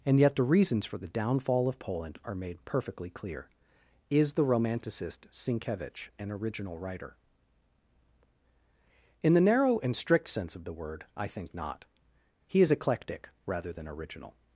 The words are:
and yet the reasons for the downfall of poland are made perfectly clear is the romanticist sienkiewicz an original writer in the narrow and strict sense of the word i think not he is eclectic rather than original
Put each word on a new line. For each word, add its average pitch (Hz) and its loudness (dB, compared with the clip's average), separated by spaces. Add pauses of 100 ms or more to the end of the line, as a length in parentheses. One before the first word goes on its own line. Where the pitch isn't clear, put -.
and 139 6
yet 139 6
the 135 2
reasons 135 4
for - -8
the 92 -8
downfall 127 0
of 131 -4
poland 80 -6
are 107 -8
made 90 -8
perfectly 98 -6
clear 80 -10 (600)
is 147 2
the 160 2
romanticist 117 0
sienkiewicz - -4 (100)
an 101 -6
original 101 -6
writer 90 -10 (2000)
in 160 6
the 196 8
narrow 240 4
and 127 -2
strict - 2
sense 90 -2
of 85 -12
the 85 -10
word 80 -10 (100)
i 104 -4
think - -12
not 76 -8 (640)
he 190 4
is 170 6
eclectic - -2 (160)
rather 87 -4
than 78 -10
original 76 -12 (200)